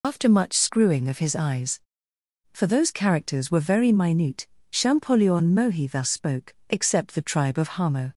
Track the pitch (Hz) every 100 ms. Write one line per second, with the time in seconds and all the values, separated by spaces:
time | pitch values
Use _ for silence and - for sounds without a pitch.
0 | 277 - 247 202 180 - - 220 214 143
1 | 127 131 156 170 151 127 127 - _ _
2 | _ _ _ _ _ - 180 240 330 -
3 | 202 160 - 139 131 170 151 202 240 202
4 | 175 165 151 - - - _ - 247 294
5 | - 240 202 175 170 196 247 170 139 139
6 | 131 - 160 131 - _ - 202 - 190
7 | - - - 160 139 131 160 - 170 135
8 | 131